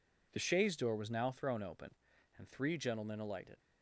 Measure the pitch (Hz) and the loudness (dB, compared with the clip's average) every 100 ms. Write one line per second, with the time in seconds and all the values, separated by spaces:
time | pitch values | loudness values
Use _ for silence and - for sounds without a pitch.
0 | _ _ _ 151 - 175 214 165 120 107 | _ _ _ -4 4 6 4 4 0 0
1 | 107 113 127 127 143 117 95 80 71 - | 0 0 0 0 -2 0 -4 -8 -14 -16
2 | _ - _ - 101 - 139 165 127 110 | _ -20 _ -18 -16 -2 0 2 0 0
3 | 107 107 107 95 95 - _ _ | -2 -4 -4 -4 -8 -18 _ _